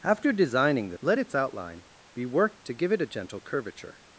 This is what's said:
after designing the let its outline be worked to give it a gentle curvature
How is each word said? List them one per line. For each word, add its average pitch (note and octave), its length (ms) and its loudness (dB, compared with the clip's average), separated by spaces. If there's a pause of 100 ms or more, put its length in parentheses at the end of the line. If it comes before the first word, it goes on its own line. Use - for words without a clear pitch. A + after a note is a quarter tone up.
after G#3+ 300 4
designing C3+ 560 4
the F2 100 -8
let G3 200 2
its - 180 -4
outline F2+ 500 -4 (280)
be B2 120 -4
worked F3 380 0
to B2 100 -8
give E3+ 180 -2
it G3+ 100 0
a C#3+ 60 0
gentle G2 320 -8
curvature - 640 -10 (160)